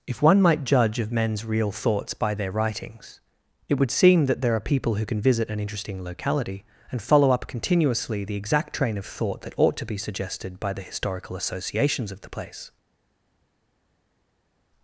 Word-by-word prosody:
If 125 -4 -6
one 190 +7 +7
might 165 -5 +5
judge 120 -5 +3
of 115 -1 -3
men's 115 -2 -1
real 110 -1 0
thoughts 105 +1 -2
by 105 - -1
their 100 -2 -4
writings, 110 +1 -5 0.5
it 145 - +3
would 135 -3 +1
seem 180 -4 +7
that 130 -1 0
there 120 -3 +2
are 110 - -2
people 120 -2 0
who 110 +2 -2
can 110 -1 -3
visit 115 -2 +2
an 105 0 -4
interesting 105 -2 -6
locality 100 +1 -4 0.3
and 125 - -4
follow 140 +4 +5
up 125 - 0
continuously 120 - 0
the 105 +1 -5
exact 110 +10 -1
train 115 -7 -1
of 100 - -7
thought - - -4
that - - -10
ought - - +4
to - - -5
be 110 -2 -5
suggested 95 -2 -6
by 100 -2 -3
the 100 - -8
historical 95 0 -6
associations 100 +6 -1
of 95 - -12
the - - -16
place. - - -10
110 Hz, 180 wpm, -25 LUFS, 100-130 Hz, 0.5 s, one